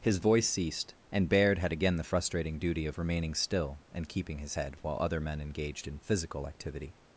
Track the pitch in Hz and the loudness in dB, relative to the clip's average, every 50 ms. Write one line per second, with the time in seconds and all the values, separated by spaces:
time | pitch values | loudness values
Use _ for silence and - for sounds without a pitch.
0 | - 117 101 90 85 107 110 117 110 - - 101 87 78 - - - - - - | 4 2 2 4 6 6 6 6 4 2 0 0 -2 -2 -2 -4 -8 -10 -10 -20
1 | - - - 101 92 76 98 98 101 101 101 82 92 85 82 78 92 92 90 82 | -16 -2 2 2 4 6 6 6 6 6 4 2 2 -2 0 2 2 2 2 2
2 | 80 - - 90 - - - 85 80 78 78 76 90 87 82 80 78 76 71 - | 0 0 0 0 0 0 -2 -2 -2 -2 -2 -2 0 0 0 0 -2 -2 -2 -2
3 | 85 85 85 85 82 80 78 - - - 104 92 78 69 71 - - - - 87 | -2 0 0 0 0 -2 -2 -2 -2 0 0 0 0 0 -4 -10 -14 -10 -6 -6
4 | 82 - - 98 87 - 78 73 73 71 - 82 71 69 69 - - 78 71 - | -6 -2 -4 -4 -4 -2 -6 -6 -6 -6 -4 -4 -4 -4 -6 -6 -4 -4 -2 0
5 | 85 82 82 80 76 76 76 76 73 73 73 - 76 73 73 - - 80 73 73 | 0 0 0 0 -2 -2 -4 -4 -6 -6 -6 -4 -6 -6 -6 -8 -10 -10 -10 -10
6 | - - 110 92 85 - - 73 71 73 - - - 76 71 71 71 76 - - | 0 0 0 0 0 -4 -6 -6 -6 -8 -10 -10 -10 -8 -8 -8 -10 -10 -14 -18
7 | - _ _ | -20 _ _